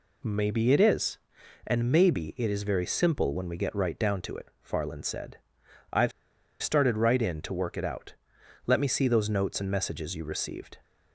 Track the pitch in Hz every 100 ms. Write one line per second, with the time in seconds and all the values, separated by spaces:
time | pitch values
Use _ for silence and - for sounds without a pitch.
0 | _ _ 113 104 104 113 117 147 214 78
1 | - - _ _ - - - 117 120 151
2 | 190 101 80 - 113 101 101 95 90 -
3 | 170 - 71 78 90 87 98 101 92 80
4 | 104 98 - 50 - _ - 87 76 73
5 | 69 55 50 - _ _ _ - _ -
6 | 120 - _ _ _ _ - 151 135 107
7 | 113 123 104 80 - 90 87 92 85 62
8 | - - _ _ - - - 123 139 -
9 | 131 117 104 101 98 - 95 98 - 80
10 | 80 90 76 78 - 50 - - _ _
11 | _